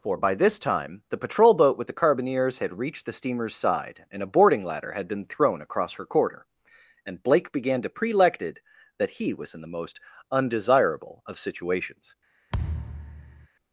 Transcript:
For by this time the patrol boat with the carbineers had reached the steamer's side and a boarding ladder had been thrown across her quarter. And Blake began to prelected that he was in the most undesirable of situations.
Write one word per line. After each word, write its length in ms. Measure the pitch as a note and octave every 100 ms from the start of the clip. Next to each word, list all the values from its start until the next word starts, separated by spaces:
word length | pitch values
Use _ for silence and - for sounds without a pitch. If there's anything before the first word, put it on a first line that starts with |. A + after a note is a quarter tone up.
For 160 | A2 F2+
by 160 | G2
this 240 | G2 G3 -
time 460 | - F2 C#2+ G2 _
the 80 | A2
patrol 360 | B2 - A3+
boat 240 | F3 C#3+ A2+
with 100 |
the 80 | A#2+
carbineers 640 | - D#3+ C3+ B2+ C3 C3 B2+
had 180 | F#2+ F2+
reached 280 | C3+ -
the 80 | -
steamer's 400 | - B2+ B2 A2+
side 520 | - G#2+ E2 - - _
and 140 | G2+
a 80 | G2
boarding 320 | D3+ G3+ B2+
ladder 300 | F2+ D2+ -
had 160 | F#2 F2+
been 160 | G2+
thrown 360 | F#2+ - C#3 E2+
across 340 | D2 G#2 F2
her 100 | -
quarter. 400 | F2+ D#3 B2+ - _ _ _ _ _ _
And 180 | G2+ F2+
Blake 280 | B2 D#3+ F3+
began 300 | C#3 A#2+ B2+
to 80 | G#2
prelected 720 | - A3+ G#3 F3+ - E2 - _ _ _ _
that 140 | G2+
he 220 | - G#3
was 200 | F2+ C#2+
in 80 | E2
the 60 | D#2+
most 320 | E2+ E2+ - - - _
undesirable 920 | C3 C3 A2+ G#2+ C3 F#2+ D2+ - -
of 120 | - F#2
situations. 800 | G2+ - F2 F2+ - - - _ _ _ _ - - - - - - - - - - _ _